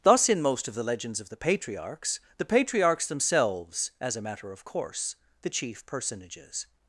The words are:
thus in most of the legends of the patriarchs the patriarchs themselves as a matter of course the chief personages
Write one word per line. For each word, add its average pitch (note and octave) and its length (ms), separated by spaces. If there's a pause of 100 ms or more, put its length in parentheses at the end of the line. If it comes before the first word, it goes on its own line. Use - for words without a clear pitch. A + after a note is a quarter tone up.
thus B3 260
in G3 120
most C3+ 260
of A#2 60
the A2+ 100
legends A2+ 360
of G#2 100
the A2 80
patriarchs C3 840 (180)
the E3+ 80
patriarchs G#3+ 640
themselves G#2 920
as B2 160
a A2 60
matter G#2 300
of - 120
course - 520 (260)
the F3+ 80
chief - 360
personages F#2 800 (200)